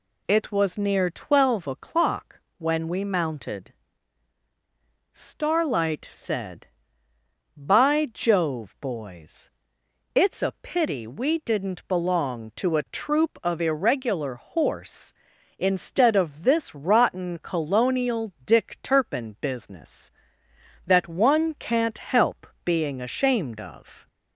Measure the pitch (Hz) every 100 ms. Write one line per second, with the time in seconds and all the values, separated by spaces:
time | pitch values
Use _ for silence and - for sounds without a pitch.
0 | _ _ - 208 - 202 196 - 202 196
1 | 180 - - 285 269 220 147 131 - 330
2 | 277 107 _ - _ _ 160 165 165 180
3 | 202 190 160 151 - 104 - _ _ _
4 | _ _ _ _ _ _ _ _ _ _
5 | _ - - - 302 320 320 196 165 156
6 | - - - 135 101 90 - _ _ _
7 | _ _ _ _ _ - 143 208 269 302
8 | 294 - 233 196 160 123 110 _ 135 120
9 | 104 87 78 - - _ _ _ _ _
10 | _ - 381 - 147 - - 359 277 135
11 | 113 147 269 320 - 214 190 180 _ 180
12 | 175 180 135 120 110 - 180 156 - -
13 | - 302 320 - 175 160 165 156 202 269
14 | 254 180 143 123 - 339 269 90 90 -
15 | - _ _ _ _ _ 196 190 - -
16 | 247 208 165 143 185 320 - 143 156 220
17 | 240 185 180 170 - 175 151 202 254 254
18 | 247 233 220 _ - 220 - - - 269
19 | - 131 113 101 139 127 - 92 - -
20 | - _ _ _ _ _ - _ - 180
21 | - 165 240 311 320 302 - 226 226 -
22 | - 254 139 - - _ - 165 147 131
23 | 123 - 269 240 139 107 92 69 - -
24 | _ _ _